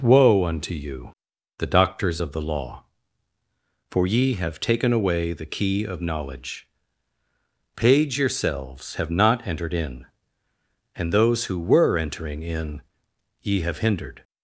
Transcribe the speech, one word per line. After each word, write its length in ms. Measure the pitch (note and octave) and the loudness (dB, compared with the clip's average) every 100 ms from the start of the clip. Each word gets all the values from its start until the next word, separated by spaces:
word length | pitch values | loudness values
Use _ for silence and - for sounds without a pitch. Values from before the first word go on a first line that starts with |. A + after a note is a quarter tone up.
Woe 440 | B2 C3+ B2+ G2+ | 8 8 8 6
unto 280 | F2 D#2+ - | 2 -2 -6
you, 400 | E2 C#2+ C2 B1 _ _ _ _ - | -8 -8 -10 -12 _ _ _ _ -10
the 80 | D2 | 4
doctors 540 | F2+ F#2 - F#2+ D#2+ | 6 6 2 -4 -2
of 120 | D#2 | -4
the 100 | D#2+ | -4
law, 440 | D#2 D2+ B1 - _ _ _ _ _ _ _ _ _ _ _ | -4 -4 -6 -12 _ _ _ _ _ _ _ _ _ _ _
for 160 | F#2+ F#2 | -2 0
ye 280 | A2+ C3 G2+ | 0 0 -2
have 240 | E2+ - | -4 -4
taken 320 | - A#2 B2 | -2 0 2
away 400 | A#2 G2 E2+ E2+ | 2 0 0 -2
the 120 | E2 F#2+ | -6 -10
key 380 | - G2 G2 | -4 -2 -2
of 160 | G#2+ F2 | -4 -4
knowledge; 680 | E2+ D#2 C#2 C2 - - _ _ _ _ _ _ _ _ _ _ _ - | -4 -4 -6 -10 -12 -14 _ _ _ _ _ _ _ _ _ _ _ 0
page 420 | A#2 C#3+ D3+ B2+ | 4 4 2 -2
yourselves 760 | C#3 - E2+ C#2 C2+ C#2 - - | -4 -2 -4 -4 -8 -14 -12 -6
have 140 | D#2+ | -2
not 340 | E2+ G#2+ A#2+ G#2 | 2 4 2 -4
entered 280 | D#2+ E2+ | -6 -4
in, 320 | E2+ D2+ B1+ - _ _ _ _ _ _ _ _ - | -4 -4 -8 -18 _ _ _ _ _ _ _ _ -6
and 160 | E2+ | 0
those 340 | G2+ A#2 A#2 - | 2 2 0 -4
who 140 | F2+ | -4
were 380 | E2+ D3+ D3+ F2 | 2 4 4 0
entering 460 | D#2 - D#2 D2+ | -2 -6 -8 -6
in 380 | E2 D#2+ D#2 D2 _ _ _ _ _ _ | -4 -4 -4 -8 _ _ _ _ _ _
ye 200 | G#2 G2 | -4 -2
have 180 | E2 D#2+ | -2 0
hindered. 440 | A2 F#2+ C#2 - _ _ | 0 0 -6 -14 _ _